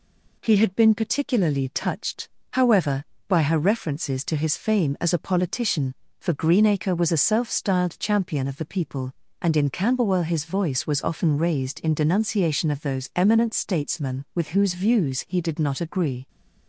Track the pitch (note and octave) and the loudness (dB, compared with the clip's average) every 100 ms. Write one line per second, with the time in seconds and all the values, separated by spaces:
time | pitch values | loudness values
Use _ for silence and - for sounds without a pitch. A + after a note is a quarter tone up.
0 | _ _ _ _ - G3+ G3+ - A3 G#3+ | _ _ _ _ 2 2 2 4 4 4
1 | A3+ - C#4 A#3 E3+ C#3 C3+ - F#3+ - | -2 -4 0 0 2 0 -2 -4 -6 -4
2 | - - - - _ - B3 G#3 D3+ C#3 | -10 -10 -16 -18 _ 0 4 4 2 -4
3 | - - _ F3 D3 D#3+ E3+ A3+ - C#3+ | -6 -20 _ 0 2 2 2 0 -4 -6
4 | - C3 - D3 D#3 - - G#3+ D3 C#3+ | -4 -4 -2 -2 -2 -2 0 0 0 -2
5 | F3 E3+ - F#3 F3+ - A#3 - C3 - | -2 -2 0 -2 0 -4 -4 -2 -4 -6
6 | - _ - D3+ D#3+ F#3 G#3+ G3+ G3 F3 | -20 _ -4 0 4 4 4 2 0 0
7 | E3+ D#3+ - G#3+ A#3+ - - F3+ F3+ - | 0 0 2 0 0 -4 0 2 0 -2
8 | - G#3 F#3 D3 C3+ C3+ D3+ F#3+ E3 C#3 | 0 0 0 -2 -2 -4 -4 -4 -4 -4
9 | C3 - - - F3 D#3 C#3+ - G3+ B3+ | -6 -8 -20 -4 0 2 0 0 0 2
10 | G#3+ F#3 E3 E3 - G3 F3+ C3 - D3 | 2 2 0 -2 -2 -2 0 -2 -2 -2
11 | E3+ D#3+ D#3 D3 E3+ D3 C3 - D#3+ D#3 | -2 0 0 2 0 0 -4 -4 -2 0
12 | D3+ G3 A3 G#3 E3+ D3+ D#3 D3 C#3+ C3+ | 2 2 0 0 0 0 -2 -2 -4 -4
13 | - - G3 A3+ A#3 - - E3+ - - | -4 0 4 4 2 -4 -2 -2 -2 -4
14 | C3+ C3 - - D#3+ G3 G3+ F3 G3+ A#3+ | -4 -4 -4 -4 -2 0 0 0 2 2
15 | D3 B2+ - F3+ E3+ D3+ D3 C#3 E3 F#3+ | 0 -2 -2 -2 -2 0 0 0 -4 -2
16 | D#3+ B2 - _ _ _ | -2 -4 -10 _ _ _